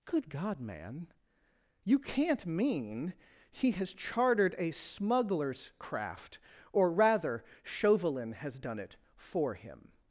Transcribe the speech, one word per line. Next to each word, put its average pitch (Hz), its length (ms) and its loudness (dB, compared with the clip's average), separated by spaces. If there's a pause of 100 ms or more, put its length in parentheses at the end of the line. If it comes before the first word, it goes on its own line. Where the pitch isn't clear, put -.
"Good 294 240 -2
God, 165 300 -4
man... 110 480 -10 (760)
you 262 160 4
can't 285 460 0
mean...?" 160 680 -2 (380)
"He 262 200 2
has 190 220 -4
chartered 226 640 2
a 170 140 0
smuggler's 196 1040 -2
craft - 640 -8 (320)
or 185 200 4
rather 170 520 2 (200)
Chauvelin 160 720 2
has 131 260 -10
done 117 200 -6
it 95 180 -12 (180)
for 143 400 -2
him. 87 360 -18 (180)